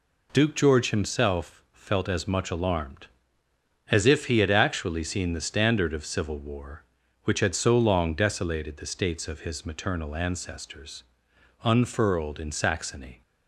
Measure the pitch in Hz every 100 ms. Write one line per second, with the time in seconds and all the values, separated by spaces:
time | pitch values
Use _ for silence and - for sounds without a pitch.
0 | _ _ _ 135 151 - 143 127 - 110
1 | 95 - 110 87 - _ _ _ - 98
2 | 92 90 - 92 - 85 90 82 71 69
3 | - _ _ _ _ _ _ _ _ 107
4 | 107 143 - 117 95 101 139 - 95 82
5 | 80 104 90 82 - 104 110 113 85 78
6 | - - 80 73 71 71 69 76 _ _
7 | _ _ - 104 101 - 120 120 113 92
8 | 82 78 104 - 87 80 76 73 71 -
9 | 95 80 - 78 85 82 82 78 101 87
10 | 76 76 90 90 - 69 - - 73 -
11 | _ _ _ _ _ _ 120 117 120 -
12 | 107 87 76 76 78 - 98 80 - 73
13 | 65 - _ _